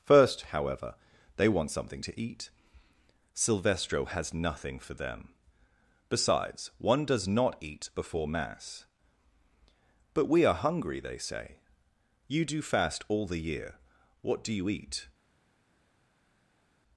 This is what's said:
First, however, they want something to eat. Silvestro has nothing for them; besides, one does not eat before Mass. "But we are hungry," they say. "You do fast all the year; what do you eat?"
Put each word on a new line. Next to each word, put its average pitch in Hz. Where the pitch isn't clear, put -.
First, 139
however, 67
they 117
want 85
something 67
to -
eat. 120
Silvestro 90
has 82
nothing 76
for -
them; 62
besides, -
one 131
does 117
not 113
eat 76
before 82
Mass. 73
"But 156
we 160
are 98
hungry," 101
they 64
say. 57
"You 156
do 147
fast 92
all 107
the 87
year; 78
what 120
do 117
you 95
eat?" -